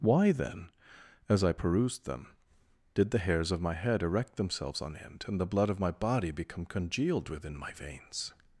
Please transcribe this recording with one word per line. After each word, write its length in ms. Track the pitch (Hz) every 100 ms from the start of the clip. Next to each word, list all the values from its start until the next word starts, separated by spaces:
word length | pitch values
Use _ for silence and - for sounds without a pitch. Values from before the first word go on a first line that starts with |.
Why 300 | 107 143 202
then, 400 | 143 65 92 87 _ - - - - -
as 140 | 104
I 80 | 92
perused 540 | 82 87 92 123 -
them, 300 | - 64 - - _ _ _ _ _
did 160 | - 101
the 120 | 117
hairs 280 | 90 82 82
of 100 | 87
my 140 | 87
head 260 | 82 117 107
erect 340 | 85 98 123
themselves 460 | - 95 - 71 -
on 140 | 73
end, 300 | 76 - - -
and 120 | 98
the 60 |
blood 240 | 90 98 104
of 100 | 98
my 120 | 92
body 400 | 82 107 127 87
become 340 | 76 82 -
congealed 640 | 85 104 85 113 160 147 76
within 260 | 76 73
my 160 | 73 69
veins? 640 | - 71 67 - - - - _ _